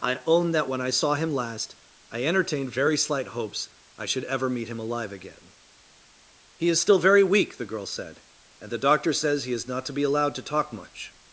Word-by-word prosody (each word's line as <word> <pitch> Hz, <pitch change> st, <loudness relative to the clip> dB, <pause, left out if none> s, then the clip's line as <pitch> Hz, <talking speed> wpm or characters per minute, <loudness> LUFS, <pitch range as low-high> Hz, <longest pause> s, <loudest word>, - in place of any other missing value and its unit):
"I 125 Hz, +1 st, -1 dB
own 170 Hz, +1 st, +4 dB
that 155 Hz, -4 st, +1 dB
when 130 Hz, -1 st, -3 dB
I 130 Hz, 0 st, -2 dB
saw 145 Hz, +4 st, +3 dB
him 160 Hz, +2 st, -2 dB
last 120 Hz, -5 st, -4 dB, 0.4 s
I 120 Hz, +2 st, -5 dB
entertained 150 Hz, -5 st, 0 dB
very 140 Hz, +6 st, +2 dB
slight 140 Hz, -3 st, 0 dB
hopes 115 Hz, -3 st, -6 dB, 0.3 s
I -, -, -8 dB
should 130 Hz, -1 st, -1 dB
ever 130 Hz, -1 st, -2 dB
meet 120 Hz, -2 st, -4 dB
him 115 Hz, -1 st, -8 dB
alive 115 Hz, -1 st, -5 dB
again." 95 Hz, -1 st, -16 dB, 1.1 s
"He 170 Hz, -, +1 dB
is 165 Hz, 0 st, +4 dB
still 195 Hz, +2 st, +6 dB
very 195 Hz, +3 st, +8 dB
weak," 195 Hz, +1 st, +3 dB
the 120 Hz, -, -6 dB
girl 105 Hz, -1 st, -8 dB
said, -, -, -8 dB, 0.4 s
"and 105 Hz, -, -15 dB
the 120 Hz, -, -2 dB
doctor 150 Hz, +4 st, +3 dB
says 145 Hz, -3 st, 0 dB
he 125 Hz, -, -4 dB
is 120 Hz, 0 st, -4 dB
not 130 Hz, 0 st, -5 dB
to 140 Hz, -, -6 dB
be 145 Hz, +1 st, -2 dB
allowed 145 Hz, +1 st, +1 dB
to -, -, -7 dB
talk 150 Hz, -4 st, -2 dB
much." 100 Hz, -5 st, -12 dB
135 Hz, 215 wpm, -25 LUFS, 120-150 Hz, 1.1 s, very